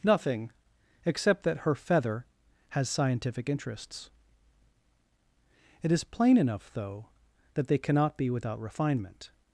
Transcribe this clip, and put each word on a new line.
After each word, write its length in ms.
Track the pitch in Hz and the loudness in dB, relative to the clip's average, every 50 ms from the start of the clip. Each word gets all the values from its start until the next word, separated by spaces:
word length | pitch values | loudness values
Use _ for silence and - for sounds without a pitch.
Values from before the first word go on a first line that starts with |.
| - | 4
'Nothing, 480 | 208 214 175 - 147 123 110 113 117 _ _ _ _ _ _ _ _ _ _ _ | 4 2 4 2 -2 -2 -2 -6 -10 _ _ _ _ _ _ _ _ _ _ _
except 380 | 175 151 - - 208 190 - - | -2 -2 2 2 2 2 2 0
that 160 | 170 165 143 | -2 -2 0
her 160 | - 160 143 | 0 -2 -2
feather 500 | - - - 180 160 117 113 107 117 - _ _ _ _ _ _ _ _ _ | -2 0 2 2 2 2 0 -4 -6 -8 _ _ _ _ _ _ _ _ _
has 200 | - 147 131 - | -2 -2 -2 -2
scientific 600 | - - 143 131 127 123 - 131 113 127 117 - | 0 0 0 2 0 0 -2 -4 -6 -4 -4 -4
interests. 640 | 143 139 - 123 110 - - _ - - - - _ _ _ _ _ _ _ _ _ _ _ _ _ _ _ _ _ _ _ _ _ _ _ _ _ _ _ _ _ _ _ _ _ _ | -4 -4 -4 -8 -10 -12 -14 _ -16 -18 -18 -20 _ _ _ _ _ _ _ _ _ _ _ _ _ _ _ _ _ _ _ _ _ _ _ _ _ _ _ _ _ _ _ _ _ _
It 100 | - 160 | 0 2
is 120 | 175 160 - | 2 0 0
plain 340 | _ - - 233 247 262 240 | _ -2 2 6 6 6 6
enough, 320 | 151 123 107 98 - - | 6 2 0 -4 -8 -10
though, 340 | - 120 104 98 101 104 110 _ _ _ _ _ _ _ _ _ _ | -8 -8 -6 -6 -8 -12 -14 _ _ _ _ _ _ _ _ _ _
that 140 | - 139 - | -4 0 0
they 100 | 151 135 | 0 0
cannot 380 | - - 143 147 151 151 - | 2 2 2 2 2 0 0
be 140 | - 135 123 | -4 -4 -2
without 300 | 123 120 117 117 107 107 | -2 -4 -4 -6 -8 -8
refinement. 720 | 113 107 - - 151 151 143 120 98 95 - _ - - _ _ _ _ | -10 -10 -4 -2 -2 0 0 -2 -4 -8 -14 _ -20 -20 _ _ _ _